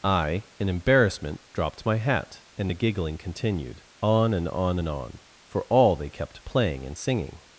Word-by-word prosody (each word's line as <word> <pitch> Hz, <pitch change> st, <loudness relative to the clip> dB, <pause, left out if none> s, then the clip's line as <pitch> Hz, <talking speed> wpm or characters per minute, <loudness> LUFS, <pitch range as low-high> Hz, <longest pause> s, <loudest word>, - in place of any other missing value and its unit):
I, 95 Hz, 0 st, +1 dB
in 100 Hz, -, -1 dB
embarrassment, 95 Hz, -, +3 dB
dropped -, -, -4 dB
my 110 Hz, -1 st, +3 dB
hat, 110 Hz, -, -1 dB
and 95 Hz, -3 st, -2 dB
the 90 Hz, -, -2 dB
giggling 90 Hz, -6 st, -1 dB
continued, 90 Hz, -, -5 dB, 0.2 s
On 110 Hz, +1 st, +4 dB
and 85 Hz, -3 st, -1 dB
on 90 Hz, -1 st, -1 dB
and 85 Hz, -2 st, -2 dB
on, 70 Hz, -5 st, -8 dB, 0.3 s
for -, -, -3 dB
all -, -, +6 dB
they 75 Hz, +1 st, -8 dB
kept -, -, -10 dB
playing 65 Hz, -1 st, 0 dB
and 70 Hz, +3 st, -10 dB
singing. -, -, -2 dB
90 Hz, 175 wpm, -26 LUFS, 75-105 Hz, 0.3 s, all